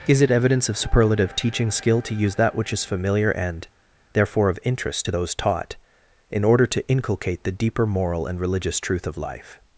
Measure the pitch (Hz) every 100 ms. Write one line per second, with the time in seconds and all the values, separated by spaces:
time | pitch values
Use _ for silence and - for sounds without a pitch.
0 | - 139 139 123 127 131 - 104 - 120
1 | 110 107 92 - 120 - 113 - 117 113
2 | - 107 104 98 113 113 110 104 - 95
3 | 95 104 107 - 90 82 - _ _ _
4 | _ 110 101 107 98 85 123 127 - -
5 | - 87 87 - 107 85 - - _ _
6 | _ _ _ 107 104 123 127 - - 131
7 | - 98 - 87 95 92 113 - 110 95
8 | 90 85 76 87 90 95 87 - - 90
9 | 80 73 71 69 - - _